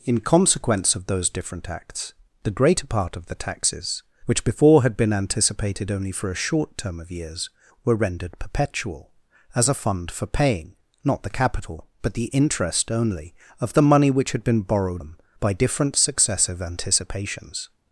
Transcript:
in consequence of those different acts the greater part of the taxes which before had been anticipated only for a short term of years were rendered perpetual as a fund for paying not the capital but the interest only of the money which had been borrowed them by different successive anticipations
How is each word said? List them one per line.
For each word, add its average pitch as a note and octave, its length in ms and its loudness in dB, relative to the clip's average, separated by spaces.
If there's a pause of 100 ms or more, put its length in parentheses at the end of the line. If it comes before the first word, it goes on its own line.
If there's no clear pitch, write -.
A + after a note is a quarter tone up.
in A#2+ 160 2
consequence B2 760 2
of F#2 100 -10
those F#2 240 0
different F2+ 400 -8
acts - 440 -10 (280)
the G2+ 160 -4
greater D#3 300 4
part G2 280 -2
of F2 120 -12
the - 80 -8
taxes - 640 -6 (240)
which - 180 0
before D3+ 380 6
had A#2 160 0
been A2 160 2
anticipated G2+ 800 -2
only G2 200 -4
for F#2 200 -6
a F2+ 100 -6
short - 340 -2
term F2 240 -8
of E2 120 -14
years E2+ 400 -8 (340)
were A#2+ 100 4
rendered F2+ 440 -4
perpetual - 720 -4 (440)
as B2 140 4
a C#3 60 2
fund F2+ 340 -2
for - 160 -8
paying A#2 500 0 (280)
not C#3 180 0
the - 80 -8
capital G#2+ 560 -2 (160)
but G#2 140 -2
the A#2 100 -2
interest C3+ 680 0
only G#2 440 -2 (240)
of B2 140 -4
the D#3 80 6
money C#3+ 280 6
which C3 220 0
had A#2 120 -4
been A#2 180 2
borrowed F#2 420 -2
them D#2+ 200 -14 (220)
by G2+ 140 0
different C3+ 420 0
successive G#2+ 680 2
anticipations F2 1080 -6 (220)